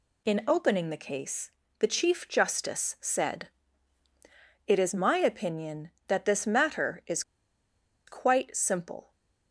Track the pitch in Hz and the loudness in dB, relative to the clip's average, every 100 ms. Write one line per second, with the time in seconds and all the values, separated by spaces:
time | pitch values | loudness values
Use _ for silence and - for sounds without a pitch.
0 | _ _ - 208 220 339 302 196 165 151 | _ _ 0 0 2 2 4 2 -2 -6
1 | - 139 135 - - _ _ _ 220 - | -6 -8 -6 -8 -10 _ _ _ 0 2
2 | 339 349 - 240 190 - - - - - | 0 0 0 2 2 0 -4 -4 -6 -6
3 | - - 151 - - _ _ _ _ _ | -4 0 0 -2 -12 _ _ _ _ _
4 | _ _ - - - _ - 190 185 202 | _ _ -20 -20 -20 _ 2 2 2 2
5 | 214 349 302 - 185 160 160 151 156 _ | 2 4 2 0 -6 -6 -8 -10 -12 _
6 | - 190 208 202 214 226 302 - 135 170 | -2 0 2 0 2 2 2 0 -4 -4
7 | - 165 - _ _ _ _ _ _ _ | -6 -6 -6 _ _ _ _ _ _ _
8 | _ - 262 254 - - - 185 170 - | _ -2 2 2 0 -4 -2 -2 -4 -14
9 | - _ _ _ _ | -16 _ _ _ _